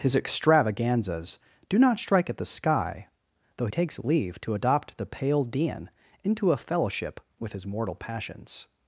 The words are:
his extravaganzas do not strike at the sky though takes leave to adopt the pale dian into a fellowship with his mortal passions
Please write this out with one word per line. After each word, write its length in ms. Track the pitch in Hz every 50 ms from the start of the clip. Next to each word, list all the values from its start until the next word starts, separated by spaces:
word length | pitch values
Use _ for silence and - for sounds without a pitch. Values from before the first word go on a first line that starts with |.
his 140 | - 131 123
extravaganzas 1200 | 127 - - - - - 156 160 156 117 107 101 - 117 123 123 120 101 95 85 82 82 - - - _ _ _ _ _ _
do 80 | 185
not 220 | 220 269 254 233 -
strike 280 | - - 196 185 180
at 100 | - 160
the 80 | - -
sky 600 | - - - - 160 156 117 85 82 - - 107 _ _ _ _ _ _ _ _ _ _
though 100 | - 123
takes 320 | 107 - 165 175 160 - -
leave 400 | 107 123 160 156 104 90 87 -
to 160 | - - 107
adopt 460 | 104 123 123 139 147 - - - -
the 80 | 98
pale 380 | - - - 135 139 147 147 135
dian 440 | 117 113 131 160 151 - - 107 - _ _ _ _ _ _ _
into 280 | 190 214 - 208 180
a 60 | 147
fellowship 640 | - - - 175 175 131 98 - - - 78 - - _ _ _ _
with 140 | 117 104 -
his 120 | 98 92
mortal 300 | 101 101 107 113 95 82
passions 720 | _ - - 113 113 - - - - - - - - - _ _ _ _